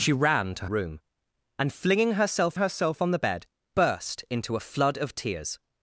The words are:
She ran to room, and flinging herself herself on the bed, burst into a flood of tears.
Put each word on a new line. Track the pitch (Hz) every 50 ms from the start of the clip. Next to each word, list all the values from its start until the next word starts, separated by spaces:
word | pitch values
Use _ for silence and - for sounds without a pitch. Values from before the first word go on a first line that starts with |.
She | - 156 143
ran | 127 147 151 156 123 98 92 92
to | - -
room, | 87 107 107 92 82 78 78 _ _ _ _ _ _ _ _ _ _ _
and | - 139 139 -
flinging | - - 180 196 208 226 233 214
herself | 196 214 196 - - 175 175 -
herself | 180 202 185 - - 180 160 156 -
on | 180 175
the | 180
bed, | 156 - 107 92 85 - _ _ _ _ _ _
burst | 196 175 143 98 90 - - - - - _
into | 123 120 110 - 113
a | 110
flood | - - - 143 139 139 139 -
of | 147 131 -
tears. | - - 117 92 80 76 - - - _ _ _ _